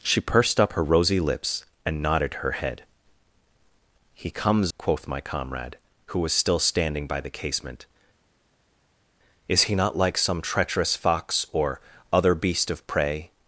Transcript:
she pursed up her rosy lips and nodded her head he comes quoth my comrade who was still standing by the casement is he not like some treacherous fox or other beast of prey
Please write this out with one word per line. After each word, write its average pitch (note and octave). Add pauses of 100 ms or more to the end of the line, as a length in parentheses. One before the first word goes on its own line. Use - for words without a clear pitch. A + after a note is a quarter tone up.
she -
pursed -
up G#2
her E2
rosy E2+
lips - (200)
and D#2
nodded D2+
her C2+
head C2 (1300)
he -
comes G#2+
quoth -
my C#2
comrade B1+ (300)
who -
was D#2+
still F2
standing D2+
by C#2+
the C#2
casement - (1600)
is -
he G#2
not F#2+
like F#2
some F2
treacherous -
fox -
or D2 (320)
other F2+
beast E2+
of -
prey D2+ (160)